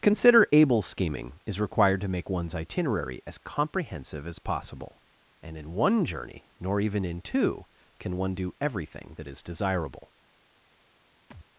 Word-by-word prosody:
Consider 225 +2 +8
able 145 -7 +7
scheming 80 -6 -3
is 105 -2 -5
required 100 -2 +3
to 100 - -4
make 90 0 -4
one's 85 -3 -3
itinerary 90 - -3
as - - -3
comprehensive 130 - -4
as 85 - -7
possible, - - -6 0.4
and 80 -1 -11
in 80 +1 -12
one 200 - +3
journey, - - -8
nor 100 +3 -2
even 105 -1 0
in 85 -1 -5
two, - - -1 0.3
can 90 - -5
one 95 +1 -2
do 90 -1 -5
everything 100 - -5
that 80 - -11
is 70 +1 -9
desirable. 85 -4 -3
95 Hz, 145 wpm, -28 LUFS, 85-110 Hz, 0.4 s, Consider